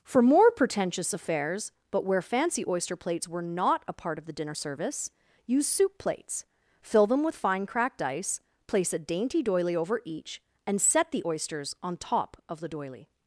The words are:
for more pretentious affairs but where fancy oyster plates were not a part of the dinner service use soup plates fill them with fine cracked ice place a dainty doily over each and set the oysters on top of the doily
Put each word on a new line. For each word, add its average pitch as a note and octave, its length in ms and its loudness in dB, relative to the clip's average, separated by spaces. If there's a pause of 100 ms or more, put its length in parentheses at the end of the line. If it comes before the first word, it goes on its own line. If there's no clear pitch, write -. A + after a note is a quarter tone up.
for - 180 4
more E4 300 8
pretentious F#3+ 600 0
affairs E3 580 -4 (200)
but G3+ 140 0
where F#3+ 160 2
fancy B3 460 -2
oyster F3+ 280 -2
plates E3+ 320 -6
were E3+ 140 -6
not F3+ 460 0
a F3 60 -8
part D#3+ 240 -6
of D3+ 80 -14
the D#3+ 80 -12
dinner D3+ 220 -6
service D#3 560 -6 (360)
use C#4 220 0
soup - 300 0
plates - 480 -6 (360)
fill G#3+ 240 6
them C4 180 2
with D#4+ 120 -2
fine F#3+ 300 0
cracked A#3+ 360 -2
ice D3 380 -4 (280)
place F#3 260 0
a E3 40 -2
dainty G3+ 440 -2
doily F3+ 340 0
over E3+ 280 -2
each - 380 -10 (240)
and G3+ 140 0
set - 320 2
the A3+ 120 -2
oysters D#3 580 -4
on F3 160 -6
top - 400 -4 (100)
of E3 120 -10
the E3 80 -8
doily C#3+ 420 -10 (160)